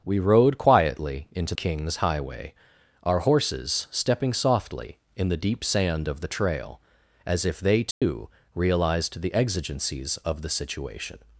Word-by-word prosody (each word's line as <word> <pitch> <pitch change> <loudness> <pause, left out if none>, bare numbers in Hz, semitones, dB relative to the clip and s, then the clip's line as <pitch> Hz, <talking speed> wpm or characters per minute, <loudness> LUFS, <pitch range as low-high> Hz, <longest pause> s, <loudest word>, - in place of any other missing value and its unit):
We 100 +2 -1
rode 115 +8 +6
quietly 75 - +4
into 90 -3 -4
King's 80 -2 -3
Highway, 70 -7 -3 0.5
our 90 0 +1
horses 135 - +1
stepping 125 +1 0
softly 120 -4 -1 0.2
in 95 -1 -1
the 85 - 0
deep 100 +8 -3
sand 85 -6 0
of 75 -1 -5
the - - -6
trail - - -3 0.5
as - - 0
if - - -2
they, 105 +4 +3
too, - - -3 0.3
realized 85 -2 0
the 90 +1 -4
exigencies 90 - -2
of 80 -2 -5
the 80 - -7
situation. - - -5
90 Hz, 140 wpm, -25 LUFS, 80-110 Hz, 0.5 s, rode